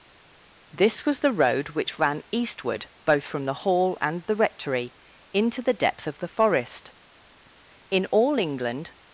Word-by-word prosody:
This - - +3
was 290 -3 +1
the 285 -2 +3
road 145 - +2
which 160 - -3
ran 145 +1 +1
eastward, 235 +2 -2 0.2
both 150 -3 +4
from 145 -3 -5
the 135 +6 -5
Hall 185 -1 +3
and 170 +4 -2
the 215 +4 -1
Rectory, 130 - -1 0.4
into 230 +5 +1
the 255 +1 +2
depth - - -1
of 150 -1 -6
the 175 - -6
forest. 220 +3 +1 1.0
In 190 0 +2
all 250 +6 +4
England 140 - -3
180 Hz, 150 wpm, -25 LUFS, 145-220 Hz, 1.0 s, both